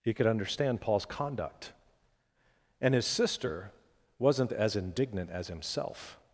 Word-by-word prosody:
He 115 - +1
could 110 - +3
understand 115 +4 +1
Paul's 105 -3 +2
conduct. 145 -4 -6 1.1
And 130 0 +4
his 120 -4 +4
sister - - 0 0.5
wasn't 130 -2 +4
as 105 0 +1
indignant 95 -1 -2
as 90 +1 -6
himself. 80 -4 -6
110 Hz, 125 wpm, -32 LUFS, 95-130 Hz, 1.1 s, And